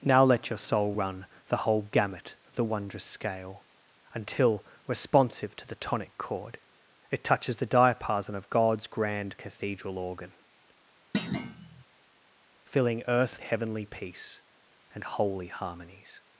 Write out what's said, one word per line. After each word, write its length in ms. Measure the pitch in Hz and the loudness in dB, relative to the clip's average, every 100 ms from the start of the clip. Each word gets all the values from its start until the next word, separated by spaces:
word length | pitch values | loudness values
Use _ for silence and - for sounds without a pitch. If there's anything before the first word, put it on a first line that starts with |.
Now 200 | 143 131 | 8 8
let 260 | 135 120 - | 8 6 2
your 80 | 107 | -6
soul 380 | - 110 104 | 0 0 2
run 320 | 101 95 95 95 - _ | -2 -4 -6 -12 -20 _
the 100 | 120 | -2
whole 240 | 117 110 | 2 0
gamut 540 | 104 123 101 92 - - _ | 2 2 2 -4 -14 -18 _
of 80 | - | -2
the 80 | |
wondrous 400 | 117 107 101 98 | 0 -2 -4 -6
scale 600 | - - 107 95 92 98 _ _ _ _ _ | -6 -4 -6 -6 -12 -14 _ _ _ _ _
Until, 500 | 117 104 - 123 107 - - - | -8 -4 4 4 4 -6 -16 -4
responsive 680 | 120 - 143 127 - 101 - | -2 6 6 6 0 -8 -10
to 80 | - | -12
the 100 | - | -10
tonic 400 | - 113 95 - | -2 -2 -4 -10
chord, 420 | - 98 107 - _ _ _ _ _ | -6 -6 -6 -16 _ _ _ _ _
It 140 | - | -6
touches 340 | - 127 - 120 | 0 0 0 -4
the 80 | 113 | 2
diapason 720 | 123 127 117 - 104 98 101 | 6 6 4 -2 -2 -4 -8
of 140 | - | 0
God's 380 | 117 113 110 - | 2 4 2 -4
grand 480 | - 104 104 101 - | -4 -2 -2 -6 -10
cathedral 600 | 104 - 104 98 98 95 | -14 -8 -6 -6 -6 -6
organ, 360 | 90 90 87 - _ _ _ _ _ _ _ - - - - - - - - _ _ _ _ _ _ _ | -6 -8 -12 -16 _ _ _ _ _ _ _ -6 -4 -6 -6 -16 -20 -20 -20 _ _ _ _ _ _ _
Filling 380 | - 143 120 117 - | -2 0 2 0 0
earth 280 | 120 127 - | 2 2 -2
heavenly 440 | - 110 113 110 | -4 -2 -2 -4
peace 560 | 104 - 92 - - - _ _ _ _ _ | -8 -10 -12 -10 -10 -12 _ _ _ _ _
And 100 | 110 | -12
holy 440 | - - 104 95 90 | -8 0 0 0 -8
harmonies. 720 | - 92 87 87 95 - - _ | -8 -8 -8 -16 -18 -20 -20 _